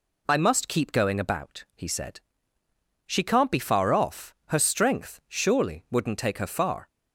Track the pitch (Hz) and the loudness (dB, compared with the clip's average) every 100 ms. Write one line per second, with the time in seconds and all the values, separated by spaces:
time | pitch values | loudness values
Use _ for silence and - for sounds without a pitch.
0 | _ _ - 147 190 262 - 170 143 120 | _ _ 0 2 4 2 -2 -2 0 2
1 | 98 98 92 90 69 - - _ 82 - | 2 0 -2 -4 -6 -18 -20 _ -8 -6
2 | - - _ _ _ _ _ _ _ _ | -8 -14 _ _ _ _ _ _ _ _
3 | - - 185 233 - 143 - 104 95 180 | -4 -4 2 2 2 -2 2 2 4 2
4 | - - - _ _ 156 - - 202 143 | 0 -4 -20 _ _ 0 0 2 0 0
5 | - - _ - 180 262 117 78 _ 123 | -6 -20 _ -2 2 2 0 -4 _ -2
6 | 113 104 110 - 98 - 180 - - _ | -2 -2 -4 -2 -6 -2 -2 -2 -10 _
7 | _ | _